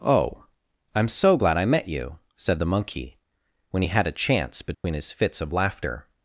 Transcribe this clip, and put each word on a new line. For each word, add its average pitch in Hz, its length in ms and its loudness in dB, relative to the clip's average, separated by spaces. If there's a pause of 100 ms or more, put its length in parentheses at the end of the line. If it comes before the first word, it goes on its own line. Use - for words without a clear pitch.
"Oh, - 440 0 (500)
I'm 107 120 2
so 190 300 4
glad 90 220 2
I 90 80 0
met 127 240 0
you!" 71 300 -6 (180)
said 85 240 0
the 85 100 0
monkey, 92 480 -4 (540)
when 92 100 0
he 90 80 2
had 95 180 2
a 80 60 -2
chance 85 500 -2
between - 320 -6
his 73 180 -4
fits - 280 -2
of 78 140 -4
laughter. 90 520 -4 (180)